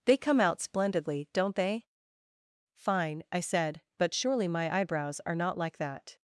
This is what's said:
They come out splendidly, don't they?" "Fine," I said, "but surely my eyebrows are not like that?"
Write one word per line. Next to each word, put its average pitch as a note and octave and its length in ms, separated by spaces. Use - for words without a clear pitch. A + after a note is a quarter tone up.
They C4 120
come C#4+ 220
out F3+ 200
splendidly, D#3+ 760
don't F#3+ 220
they?" G#3 300
"Fine," E3 500
I F3 80
said, D#3+ 400
"but F3 160
surely B3+ 340
my E3 260
eyebrows D#3 520
are E3+ 100
not F3 220
like E3 180
that?" - 420